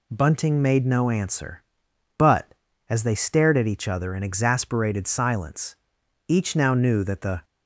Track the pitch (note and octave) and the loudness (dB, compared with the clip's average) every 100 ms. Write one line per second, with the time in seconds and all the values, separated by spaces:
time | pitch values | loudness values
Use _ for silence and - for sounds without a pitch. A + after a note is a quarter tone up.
0 | _ A2+ C#3+ D#3 D#3 D3 C#3 C3+ B2+ B2+ | _ 0 2 2 0 2 2 2 2 0
1 | B2 A2+ F#2+ - - - _ _ _ _ | 0 -2 -4 -6 -8 -16 _ _ _ _
2 | _ - D3+ A#2+ - _ _ _ _ A2+ | _ 2 4 4 -2 _ _ _ _ -2
3 | A#2 G#2+ - D#3+ D#3 C#3+ A2 G2+ - F#2 | 0 -2 0 2 4 4 0 -2 -4 -4
4 | F#2 F#2+ G2+ F#2+ A#2 B2 - A#2 G#2+ G2+ | -4 -4 -4 0 0 0 -2 -2 -2 -2
5 | F#2 - B2 A2+ D#2+ - - - _ _ | -4 -2 -2 -2 -6 -10 -12 -14 _ _
6 | _ _ - F3 - D#3+ C3+ B2+ B2 G#2+ | _ _ 0 0 0 0 2 2 2 0
7 | F#2+ G2 G2 F2+ _ _ | -2 -4 -4 -6 _ _